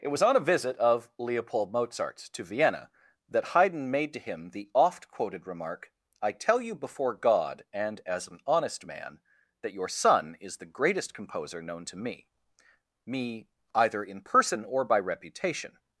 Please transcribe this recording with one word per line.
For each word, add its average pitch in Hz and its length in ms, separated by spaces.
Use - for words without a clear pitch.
It - 80
was 143 140
on 247 120
a 175 100
visit 131 320
of 117 420
Leopold 117 520
Mozart's 117 580
to - 140
Vienna 98 460
that 113 160
Haydn 170 460
made 147 220
to 123 60
him 87 300
the 104 240
oft 160 380
quoted 92 340
remark: 85 480
"I 104 80
tell 220 280
you 233 140
before 131 400
God 90 580
and 107 320
as 92 240
an 87 200
honest 147 360
man 76 360
that 101 140
your 92 120
son 90 520
is 95 180
the 95 80
greatest 156 480
composer 85 480
known 85 240
to - 100
me 82 340
me 120 420
either 110 280
in 98 180
person - 440
or 131 180
by 113 160
reputation!" 90 760